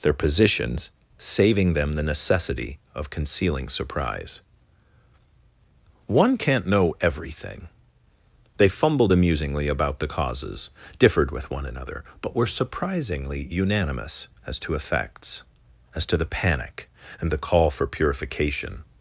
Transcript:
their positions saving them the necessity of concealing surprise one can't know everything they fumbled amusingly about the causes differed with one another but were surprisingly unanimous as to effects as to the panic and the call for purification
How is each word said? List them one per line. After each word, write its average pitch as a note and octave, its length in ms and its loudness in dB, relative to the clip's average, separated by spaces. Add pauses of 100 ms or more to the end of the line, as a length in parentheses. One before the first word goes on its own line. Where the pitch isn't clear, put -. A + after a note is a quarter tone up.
their D2+ 120 2
positions D2+ 760 2 (260)
saving G2 560 4
them D2 180 0
the D2+ 120 -2
necessity C2+ 760 0 (160)
of - 160 -8
concealing D2 580 0
surprise G#1+ 720 -6 (1700)
one G3 280 4
can't C3 300 0
know F#2 340 2
everything D2+ 720 -4 (880)
they G2+ 100 8
fumbled B2 460 4
amusingly D2+ 560 2
about C#2+ 320 -2
the D2+ 80 -4
causes B1 640 -6 (300)
differed D#2 320 6
with - 180 -8
one C#2 160 -6
another B1 400 -10 (160)
but - 140 -6
were A#2 120 2
surprisingly G2+ 1040 -2
unanimous F2 760 -2 (180)
as - 140 -6
to - 160 -4
effects - 680 -6 (520)
as D#2 100 2
to E2+ 120 0
the D#2 140 -2
panic - 560 -2 (320)
and E2 120 -2
the D#2 120 -4
call D#2+ 280 4
for - 160 -2
purification C#2+ 960 -4 (180)